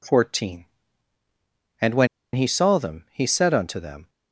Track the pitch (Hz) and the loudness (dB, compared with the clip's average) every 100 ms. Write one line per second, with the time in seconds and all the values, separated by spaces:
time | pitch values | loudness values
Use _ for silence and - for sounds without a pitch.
0 | - 131 110 - 101 87 - _ _ _ | 4 2 2 -2 -6 -10 -18 _ _ _
1 | _ _ _ _ _ _ _ _ 113 123 | _ _ _ _ _ _ _ _ 0 2
2 | 127 _ _ 127 131 - 185 190 104 78 | 0 _ _ -4 -2 2 2 2 -2 -10
3 | _ - 127 - 175 135 87 101 82 71 | _ -6 -4 0 2 2 -2 -8 -12 -16
4 | - _ _ | -20 _ _